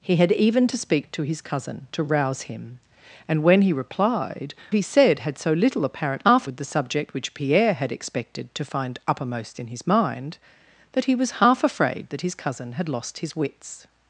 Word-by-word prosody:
He 185 - +1
had 175 +2 +5
even 230 +4 +4
to 245 0 -4
speak 155 -9 -1
to - - -5
his 155 +1 -4
cousin 140 -1 -7
to - - -3
rouse 145 -4 0
him; 115 +2 -13 0.5
and 155 -1 0
when 180 +4 +8
he 195 -2 +4
replied, 170 - -2 0.2
he 210 -2 +3
said 275 +8 +5
had 150 -3 -6
so 160 - 0
little 190 - +2
apparent 135 0 -4
half 245 - +6
with 135 -1 -9
the 145 - -7
subject 145 0 -3
which 135 - -6
Pierre 175 +9 +3
had 135 -5 -4
expected 120 +1 -8
to 150 - -4
find 135 -3 -5
uppermost 125 -8 -4
in 120 - -9
his 120 +1 -11
mind, 175 - 0 0.5
that 260 -1 0
he 265 - +3
was 255 -1 -1
half 250 +3 +6
afraid 300 - 0
that 145 - -8
his 180 0 -3
cousin 125 -6 -7
had 160 +5 -5
lost 120 -3 -6
his 165 -2 -7
wits. 145 -3 -7
155 Hz, 200 wpm, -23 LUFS, 135-200 Hz, 0.5 s, when